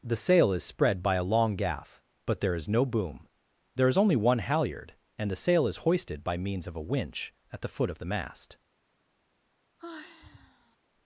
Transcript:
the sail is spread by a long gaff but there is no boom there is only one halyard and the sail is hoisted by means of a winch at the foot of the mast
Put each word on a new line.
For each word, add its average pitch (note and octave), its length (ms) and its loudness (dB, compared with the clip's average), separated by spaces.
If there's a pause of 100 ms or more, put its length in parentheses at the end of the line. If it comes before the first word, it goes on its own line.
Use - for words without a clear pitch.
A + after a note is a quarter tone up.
the A#2 120 -2
sail D3 360 4
is F2+ 120 -2
spread G2+ 400 0
by G2 100 2
a F#2 100 0
long G#2+ 320 2
gaff F2 460 -6 (240)
but - 160 -2
there F2+ 140 0
is D#2+ 120 -4
no A#2 200 2
boom F#2+ 400 -4 (480)
there B2+ 120 4
is C3 120 4
only G3+ 160 4
one A#2+ 240 4
halyard A2+ 560 -4 (240)
and G#2+ 100 -2
the F#2+ 60 -2
sail E3+ 320 2
is - 180 -6
hoisted A#2 380 0
by F2 140 -2
means F#2 280 -4
of E2+ 100 -10
a E2 60 -6
winch F#2 540 -6 (180)
at - 80 -12
the - 80 -8
foot A2+ 220 -2
of E2 80 -8
the F2 80 -10
mast F2+ 500 -6 (2500)